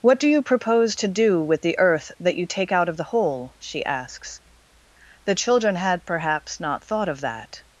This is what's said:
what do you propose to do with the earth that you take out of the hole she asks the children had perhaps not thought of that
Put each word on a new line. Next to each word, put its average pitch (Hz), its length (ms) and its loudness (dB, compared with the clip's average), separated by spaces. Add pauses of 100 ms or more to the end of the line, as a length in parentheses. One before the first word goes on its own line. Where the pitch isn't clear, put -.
what 254 160 6
do 294 80 2
you 294 140 6
propose 233 540 2
to - 120 -4
do 190 360 2
with 156 180 0
the 165 160 0
earth 170 420 2
that 175 140 0
you 175 140 -4
take 190 240 -4
out 175 180 2
of 160 80 -8
the 160 60 -6
hole 147 560 -2
she - 260 -8
asks - 560 -8 (840)
the 196 100 2
children 220 400 2
had 180 320 0
perhaps 160 520 -2
not 147 240 -4
thought 214 240 -4
of 139 140 -6
that 113 400 -10 (180)